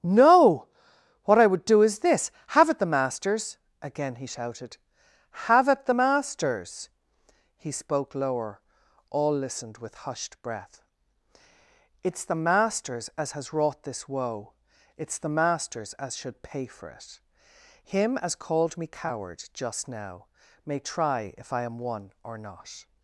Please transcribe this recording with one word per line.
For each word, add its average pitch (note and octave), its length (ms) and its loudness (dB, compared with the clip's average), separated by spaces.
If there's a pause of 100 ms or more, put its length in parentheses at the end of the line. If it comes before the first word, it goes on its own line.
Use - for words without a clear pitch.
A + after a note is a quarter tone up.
No! A#3+ 640 8 (580)
what G#3 120 6
I A#3 80 10
would F#3 180 2
do G#3+ 200 6
is G#3+ 160 2
this. - 320 2 (160)
Have D#4 220 6
at D#4+ 100 -2
the F#3+ 80 0
masters!" D#3 720 -2 (220)
Again C#3 340 -8
he B2+ 120 -12
shouted, A#2+ 500 -10 (720)
"Have B3 200 6
at C4+ 200 2
the B3+ 60 2
masters!" A#3+ 1000 0 (680)
He D#3 140 -10
spoke - 440 -4
lower; B2 460 -4 (480)
all D3 240 0
listened C3 460 -6
with - 260 -14
hushed - 380 -12
breath. A2 400 -10 (1200)
"It's - 240 -6
the D#3+ 160 -4
masters E3+ 760 -2
as D3+ 140 -6
has D3 240 -12
wrought D3+ 300 -2
this - 220 -10
woe; B2 460 -8 (460)
it's - 180 -10
the D3+ 160 -6
masters D#3 640 -2
as C3 200 -10
should - 280 -12
pay C3+ 240 -8
for - 240 -16
it. - 280 -20 (640)
Him G#3+ 360 -2
as F3 160 -6
called E3 440 -2
me E3 100 -8
coward G#2 680 -10
just - 340 -8
now, G#2 400 -12 (380)
may C#3+ 140 -6
try C3 580 -2
if - 160 -10
I A#2+ 100 -2
am A#2 140 -8
one A2+ 340 -8 (100)
or A2+ 160 -12
not. G#2 480 -16 (180)